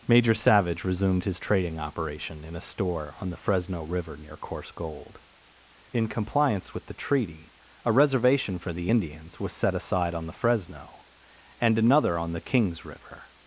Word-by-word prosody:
Major 120 -1 +7
Savage 95 -6 +4
resumed 95 0 +1
his 95 -3 -1
trading 90 -6 0
operation 75 0 -6
in 80 +2 -10
a 85 - -7
store 85 -7 -3
on 95 - -3
the 85 - -7
Fresno 90 -3 -1
River 80 -2 -4
near 75 0 -13
Coarse - - -9
Gold. 80 -3 -9 0.7
In 115 -2 +1
compliance 110 -1 0
with - - -8
the - - -8
treaty, 80 - -2 0.3
a - - +3
reservation 130 -7 +4
for 85 +1 -5
the 90 +5 -1
Indians 80 -7 -1
was - - -3
set - - +1
aside 90 -2 0
on 80 -1 -5
the 80 - -9
Fresno, 115 -6 -2 0.5
and 115 -2 +4
another 115 - +5
on 85 0 -3
the 85 - -4
Kings 105 -10 0
River. - - -15
90 Hz, 170 wpm, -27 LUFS, 80-110 Hz, 0.7 s, Major